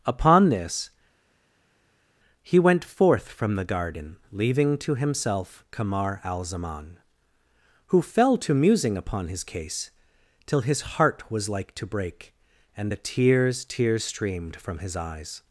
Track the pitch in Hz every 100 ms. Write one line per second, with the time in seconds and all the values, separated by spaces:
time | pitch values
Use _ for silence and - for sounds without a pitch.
0 | - 123 160 175 196 101 85 - - _
1 | _ _ _ _ _ _ _ _ _ _
2 | _ _ _ _ - 180 180 180 - -
3 | 190 117 - - 110 101 90 92 85 80
4 | 76 90 _ 98 113 127 143 143 - 127
5 | 143 139 117 98 92 - _ - 104 98
6 | 98 98 92 90 87 90 85 76 78 87
7 | _ _ _ _ _ _ _ _ _ 180
8 | - - 262 247 - 135 170 226 123 98
9 | - 104 85 92 - 90 78 - - _
10 | _ _ _ _ - 147 123 143 - -
11 | 151 - - 110 104 98 92 - 92 104
12 | 90 - - _ _ _ _ - 104 101
13 | - - 123 127 127 123 - - 117 113
14 | - - 104 90 85 - - 82 98 87
15 | 82 78 76 - _